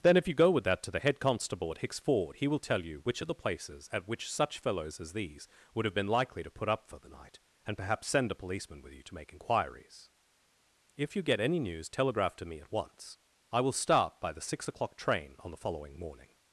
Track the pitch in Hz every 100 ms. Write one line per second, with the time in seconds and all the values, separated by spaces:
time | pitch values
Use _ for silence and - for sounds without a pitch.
0 | 175 180 170 143 170 160 95 90 - 90
1 | 143 139 - 117 - 95 82 80 - -
2 | - 120 78 - 143 147 - 107 85 76
3 | 120 - 82 - 113 82 - 73 - 107
4 | 95 113 - - 151 - 127 95 78 -
5 | 82 101 90 71 - - - 113 110 98
6 | 98 117 131 95 78 - 104 110 - -
7 | - 67 67 - _ _ - 104 98 110
8 | - 143 120 - 92 95 - 76 67 69
9 | - 87 71 - - 113 73 64 - -
10 | - _ _ _ _ _ _ _ _ -
11 | 143 202 156 110 120 175 107 82 - -
12 | 135 113 92 - 87 78 - 107 - _
13 | - - _ _ _ 120 131 - - 151
14 | 82 _ 87 73 - - - - 117 -
15 | - 104 69 67 87 80 104 80 73 71
16 | 82 69 - _ _